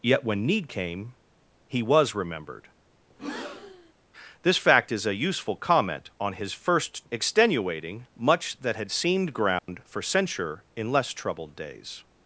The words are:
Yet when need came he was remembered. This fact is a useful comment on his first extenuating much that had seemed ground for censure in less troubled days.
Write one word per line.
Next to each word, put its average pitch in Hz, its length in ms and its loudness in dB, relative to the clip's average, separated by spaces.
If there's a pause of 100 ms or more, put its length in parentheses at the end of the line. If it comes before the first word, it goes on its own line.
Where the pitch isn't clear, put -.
Yet 123 220 4
when 107 220 0
need 180 220 0
came 95 480 -8 (520)
he 123 140 -2
was 127 340 4
remembered. 80 520 -8 (1800)
This 180 140 4
fact 131 340 6
is 104 140 -2
a 104 80 0
useful 110 420 -2
comment 98 540 0 (100)
on 98 140 -2
his 101 200 -6
first - 560 -2
extenuating 110 960 0 (100)
much 151 420 2
that 120 180 -2
had 104 140 -8
seemed 180 440 0
ground 92 500 0
for - 180 -8
censure 95 600 -2 (120)
in 113 140 -4
less 131 220 0
troubled 80 420 -8
days. 69 500 -14 (220)